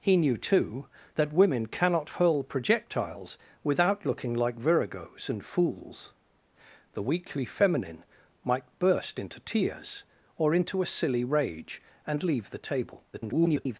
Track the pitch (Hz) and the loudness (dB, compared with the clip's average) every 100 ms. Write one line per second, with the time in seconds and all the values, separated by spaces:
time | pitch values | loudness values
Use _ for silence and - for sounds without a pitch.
0 | - 185 151 117 - 190 92 127 - - | 4 4 4 2 2 2 2 -6 -12 -20
1 | - - 147 151 196 127 113 - 180 170 | -6 -2 2 4 4 4 -2 0 2 2
2 | 151 - 175 151 135 135 127 226 - 127 | -2 2 2 2 -2 -4 2 0 0 -4
3 | 90 87 92 - - _ 147 143 180 208 | -4 -8 -14 -18 -20 _ 0 2 2 2
4 | 143 - 123 120 120 120 131 170 101 92 | -2 -2 -2 0 0 0 2 2 0 -6
5 | 82 - - 110 - - 170 92 - - | -12 -10 -6 -6 -2 0 0 -2 -12 -16
6 | - _ _ _ _ _ - - _ - | -18 _ _ _ _ _ -20 -20 _ -6
7 | 104 175 - 143 127 - 196 156 85 82 | -2 -2 -4 -6 -6 2 4 4 -2 -12
8 | - - _ _ 123 127 - _ 185 143 | -18 -20 _ _ -2 -2 -2 _ 2 2
9 | - - 95 - - 220 139 76 - - | -2 -8 -10 -10 -2 0 0 -4 -14 -16
10 | - _ _ - 156 170 175 190 180 - | -18 _ _ -2 2 2 0 -2 -4 -2
11 | 156 123 123 151 120 80 - - - _ | 0 0 0 0 0 -6 -12 -16 -18 _
12 | - 147 180 131 101 - - 139 - - | -6 -2 0 -2 -4 -12 -4 -4 -4 -10
13 | _ - 110 135 165 151 135 | _ -10 -4 2 2 2 -2